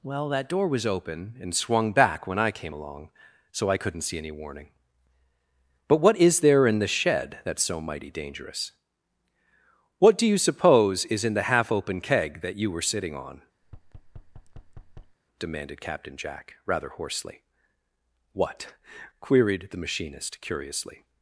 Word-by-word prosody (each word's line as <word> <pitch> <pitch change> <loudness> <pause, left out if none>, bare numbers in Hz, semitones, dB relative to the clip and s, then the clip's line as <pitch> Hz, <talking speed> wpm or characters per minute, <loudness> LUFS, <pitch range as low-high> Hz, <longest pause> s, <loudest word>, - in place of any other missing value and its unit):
"Well, 140 +2 -6
that 135 -1 -3
door 190 +3 0
was 130 -8 -2
open 95 +2 -6
and 90 -1 -7
swung 110 +2 +1
back - - +4
when 95 +2 -4
I 110 -1 +2
came 90 -8 -12
along, 75 +1 -14 0.4
so - - -2
I 95 - +2
couldn't 85 -6 -7
see 85 - -3
any 80 -1 -10
warning. 75 -1 -15 1.2
But 150 +1 +6
what 210 +6 +6
is 170 -1 +6
there 140 -4 +7
in 110 -2 +3
the 100 - 0
shed - - 0
that's - - 0
so 80 - -3
mighty 75 -2 -10
dangerous?" 70 0 -8 1.3
"What 215 -2 +8
do 230 - +2
you 205 -2 +4
suppose 110 - +5
is 110 +1 -2
in 110 - 0
the 105 +4 -1
half 120 -3 +4
open 100 -2 -3
keg - - -1
that - - -7
you 105 -1 -3
were 85 0 -7
sitting 85 - -2
on?" - - -14 2.0
demanded 75 -4 -9
Captain 70 - -11
Jack, - - -12
rather - - -3
hoarsely. - - -8 0.9
"What!" - - -5 0.5
queried 100 -8 +2
the 100 - -12
machinist, 85 -3 -7
curiously. 70 0 -7
100 Hz, 155 wpm, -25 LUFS, 80-130 Hz, 2.0 s, What